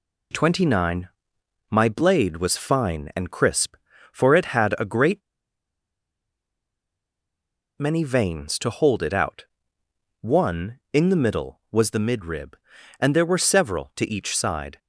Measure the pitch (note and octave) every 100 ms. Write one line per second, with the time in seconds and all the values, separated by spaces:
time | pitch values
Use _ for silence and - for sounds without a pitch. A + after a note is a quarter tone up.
0 | _ _ _ - D#3 F3 E3+ G2+ F2 F2
1 | F2+ _ _ _ _ _ _ G#2 A2+ A2
2 | E3+ F#3 F#2+ E2 F2+ - - C3+ G#2+ D#2
3 | D2 - F2+ - A#2 - - _ _ _
4 | - - C3 D#3+ F3+ A#2+ G#2 G2+ G#2+ A2
5 | D3 G#3 _ _ _ _ _ _ _ _
6 | _ _ _ _ _ _ _ _ _ _
7 | _ _ _ _ _ _ _ _ C#3+ E3
8 | D3 B2+ F#2+ D#2+ D2 - B2 - D3+ A2
9 | D#2 F#2+ D#2+ - _ _ _ _ _ _
10 | _ _ G#2+ D#3+ C3+ E2+ F#2+ B2 _ C#3+
11 | F3 F#3+ A#2 F2+ C2 _ _ G#2+ A2 A2
12 | G#2+ B2 E2 D2+ C#2+ - _ - - -
13 | C3+ D3+ E3+ F3+ - G3 C3+ E2 C2+ -
14 | - G#2 - - G#2+ D#2+ C#2+ -